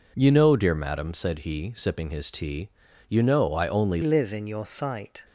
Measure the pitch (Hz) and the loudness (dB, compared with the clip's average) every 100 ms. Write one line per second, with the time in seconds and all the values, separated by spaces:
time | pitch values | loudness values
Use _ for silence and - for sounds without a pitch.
0 | _ - 135 143 156 135 95 78 71 73 | _ 2 6 8 6 6 4 2 -2 -4
1 | 78 82 90 76 80 76 90 120 98 85 | -4 -4 -4 -4 -6 -6 -6 -4 -4 -4
2 | 78 78 - - 76 71 101 _ _ _ | -6 -6 -8 -6 -6 -8 -10 _ _ _
3 | _ 107 120 147 85 78 85 104 104 85 | _ 0 2 2 0 0 0 0 0 0
4 | 110 156 107 104 104 107 104 - 143 113 | 2 2 0 -6 -8 -8 -8 -6 -6 -6
5 | 101 - - | -12 -18 -20